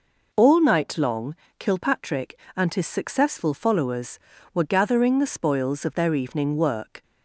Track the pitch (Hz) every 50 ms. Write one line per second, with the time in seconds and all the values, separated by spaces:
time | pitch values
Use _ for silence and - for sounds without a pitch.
0 | _ _ _ _ _ _ _ - 220 269 311 349 330 262 190 160 - - - 170
1 | 147 123 113 113 113 135 160 _ _ _ _ _ - 208 190 180 - 277 269 _
2 | - - 160 131 131 _ - _ - - - 185 185 165 - 190 170 - - 202
3 | - - - - 277 294 - - - 156 143 - - 226 220 175 139 123 123 123
4 | 123 - - - _ _ - - - - _ 175 165 - 196 190 208 185 240 240
5 | 240 247 254 269 285 254 - - - 156 139 135 131 131 143 143 - 156 _ 175
6 | 170 170 156 139 127 123 - 151 143 143 147 151 165 147 120 107 - _ _ -
7 | _ _ _ _